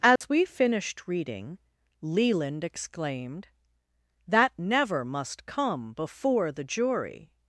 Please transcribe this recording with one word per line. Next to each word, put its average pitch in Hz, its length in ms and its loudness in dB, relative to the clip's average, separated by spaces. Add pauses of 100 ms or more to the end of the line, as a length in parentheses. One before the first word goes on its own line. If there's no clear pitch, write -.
As 247 240 6
we 320 180 2
finished - 640 -2
reading, 143 520 -6 (400)
Leland 160 640 2
exclaimed, 147 840 -8 (760)
"That 226 320 4
never 196 460 0
must 135 420 -6
come 143 460 -2
before 165 640 0
the 147 100 -8
jury." 180 680 -4 (160)